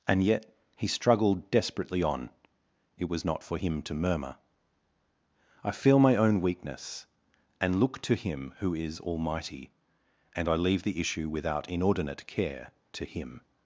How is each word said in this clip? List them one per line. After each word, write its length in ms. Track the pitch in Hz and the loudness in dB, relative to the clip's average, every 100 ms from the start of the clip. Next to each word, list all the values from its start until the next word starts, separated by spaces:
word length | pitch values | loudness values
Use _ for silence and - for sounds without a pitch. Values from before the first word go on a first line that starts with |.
| - | 2
And 160 | 95 | 2
yet 220 | 95 107 - _ _ | 4 2 -2 _ _
he 120 | _ 107 | _ -6
struggled 640 | - 127 113 107 92 - | 0 4 4 4 2 2
desperately 500 | 120 - - 92 90 | 0 0 -6 -4 0
on; 280 | 80 67 60 _ _ _ _ _ _ - | 0 -2 -8 _ _ _ _ _ _ -8
it 120 | 87 | -4
was 140 | 85 | -2
not 200 | 87 78 | -2 -4
for 140 | - 82 | -4 -4
him 240 | 90 78 | -2 -4
to 100 | - | -4
murmur. 440 | 76 90 82 67 - _ _ _ _ _ _ _ _ _ _ _ _ | -2 0 -2 -4 -12 _ _ _ _ _ _ _ _ _ _ _ _
'I 80 | 107 | -8
feel 280 | - 135 139 | 2 6 8
my 160 | 135 | 6
own 260 | 107 110 104 | 6 4 4
weakness, 640 | 90 90 - 65 - - - _ _ _ _ _ | 0 -2 -8 -12 -12 -16 -18 _ _ _ _ _
and 200 | 92 92 | 0 4
look 220 | 131 - | 2 0
to 140 | - | -2
Him 400 | - 92 69 67 - | 0 0 -6 -8 -4
who 160 | 95 | -4
is 260 | 82 80 80 | -2 -6 -6
Almighty, 680 | - 82 80 80 - 69 67 _ _ _ _ _ _ | -6 -2 -2 -4 -8 -14 -16 _ _ _ _ _ _
and 120 | - 82 | -4 0
I 80 | |
leave 280 | 82 90 95 | 2 2 0
the 160 | 104 85 | -2 -4
issue 300 | 85 - 78 | -4 -4 -4
without 400 | 78 78 76 - | -4 -2 -4 -4
inordinate 560 | 87 92 95 73 - | 0 2 0 -2 -8
care 460 | - - 85 65 62 _ _ | -8 -4 -4 -6 -14 _ _
to 120 | - | -12
Him.' 360 | - 90 65 62 _ _ | -10 -10 -12 -16 _ _